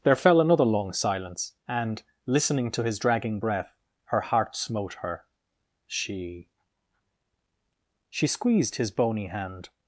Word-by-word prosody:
There 135 Hz, -, +7 dB
fell 165 Hz, +5 st, +7 dB
another 165 Hz, -3 st, +6 dB
long 105 Hz, -5 st, 0 dB
silence, 90 Hz, -2 st, -2 dB
and, 115 Hz, -3 st, -3 dB, 0.2 s
listening 135 Hz, -2 st, +2 dB
to 120 Hz, -, -2 dB
his 115 Hz, -2 st, -1 dB
dragging 115 Hz, -2 st, +1 dB
breath, 100 Hz, -3 st, -3 dB, 0.3 s
her -, -, 0 dB
heart -, -, 0 dB
smote 100 Hz, -5 st, -4 dB
her. -, -, -7 dB, 0.6 s
She 90 Hz, -3 st, -6 dB, 1.6 s
She 150 Hz, -, 0 dB
squeezed 220 Hz, 0 st, +2 dB
his 115 Hz, -5 st, -1 dB
bony 110 Hz, -3 st, 0 dB
hand. 95 Hz, -1 st, -9 dB
110 Hz, 130 wpm, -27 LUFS, 95-130 Hz, 1.6 s, There